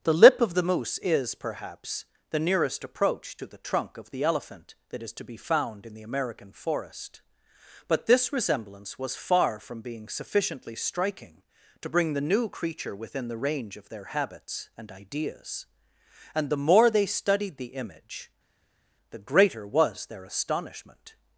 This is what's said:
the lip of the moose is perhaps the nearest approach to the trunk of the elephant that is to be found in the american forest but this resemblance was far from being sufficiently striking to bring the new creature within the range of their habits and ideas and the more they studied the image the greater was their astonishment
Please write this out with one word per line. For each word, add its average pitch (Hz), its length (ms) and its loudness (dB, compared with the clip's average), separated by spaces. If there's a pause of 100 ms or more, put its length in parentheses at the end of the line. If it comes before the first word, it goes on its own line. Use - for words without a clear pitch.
the 160 120 2
lip 233 260 12
of 185 140 0
the 180 80 2
moose 170 340 0
is 151 380 0
perhaps 104 680 -8 (260)
the 156 80 0
nearest 165 440 0
approach - 540 -2
to 131 100 -10
the 104 120 -16
trunk - 400 -4
of 110 140 -14
the 131 120 -4
elephant 139 520 -2 (160)
that 117 120 -8
is 110 100 -10
to 127 120 -10
be 117 120 -12
found 120 480 -2
in 110 80 -12
the 107 140 -14
american 117 460 -6
forest - 680 -8 (680)
but - 180 0
this 247 240 4
resemblance 107 640 -4
was 131 200 -6
far 151 420 2
from 113 220 -12
being 110 260 -10
sufficiently 135 680 -4
striking 98 680 -6 (380)
to - 80 -8
bring 160 240 2
the 143 80 0
new 196 280 0
creature 151 460 -6
within 110 320 -8
the 117 100 -6
range 127 400 -4
of 101 120 -18
their 101 160 -10
habits - 720 -6
and 104 160 -12
ideas 101 760 -8 (680)
and 151 160 -2
the 143 80 2
more 180 320 6
they 208 180 2
studied 196 500 -2
the 123 180 -10
image - 560 -10 (800)
the 113 100 -10
greater 131 460 4
was 113 400 2
their 95 180 -12
astonishment - 920 -8 (220)